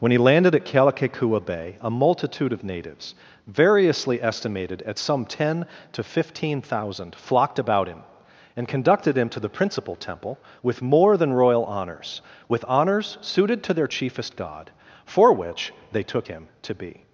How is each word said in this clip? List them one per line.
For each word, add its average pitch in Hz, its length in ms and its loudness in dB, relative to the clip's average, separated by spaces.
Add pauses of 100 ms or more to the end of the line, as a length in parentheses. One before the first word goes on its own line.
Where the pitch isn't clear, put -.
When 117 100 4
he 123 60 6
landed 156 380 6
at 139 100 0
Kealakekua 131 800 2
Bay, 87 340 -8
a 113 120 -6
multitude 147 600 0
of 107 120 -6
natives, 85 500 -10 (320)
variously 156 760 2
estimated 101 600 -4
at 104 160 -8
some 139 280 -2
ten 160 420 -4 (260)
to 117 120 -8
fifteen 151 580 -4
thousand, 101 540 -8
flocked 131 440 0
about 101 300 0
him 82 140 -16 (520)
and 120 140 -8
conducted 143 500 2
him 117 120 2
to 123 100 -10
the 104 100 -6
principal - 460 -4
temple 98 420 -12 (240)
with 123 200 -4
more 165 340 6
than 160 160 2
royal 123 320 4
honors, 90 580 -10 (260)
with 117 200 -2
honors 185 540 0
suited 208 420 0
to 185 100 -2
their 156 140 0
chiefest - 480 -6
god, 80 340 -12 (340)
for 226 280 6
which 87 400 -4 (180)
they 104 140 -4
took - 240 -6
him 82 240 -16 (140)
to 107 120 -10
be. 87 240 -14 (140)